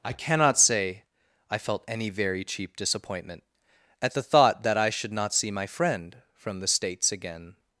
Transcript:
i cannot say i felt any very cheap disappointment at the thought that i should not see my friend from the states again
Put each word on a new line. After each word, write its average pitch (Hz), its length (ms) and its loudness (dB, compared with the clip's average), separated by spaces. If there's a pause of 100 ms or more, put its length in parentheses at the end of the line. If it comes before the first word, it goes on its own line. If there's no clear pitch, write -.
i 120 100 -6
cannot 156 440 2
say 98 460 4 (460)
i 107 80 -2
felt 107 300 -4
any 113 220 -4
very 95 340 -2
cheap - 320 -8
disappointment 95 680 -6 (580)
at 127 120 -2
the 135 100 -2
thought 135 400 6
that 107 140 2
i 110 120 2
should 107 240 -6
not 104 200 -2
see 107 180 0
my 98 160 -4
friend 101 500 -4 (160)
from 98 260 -8
the 95 80 -4
states - 440 0
again 87 440 -12 (240)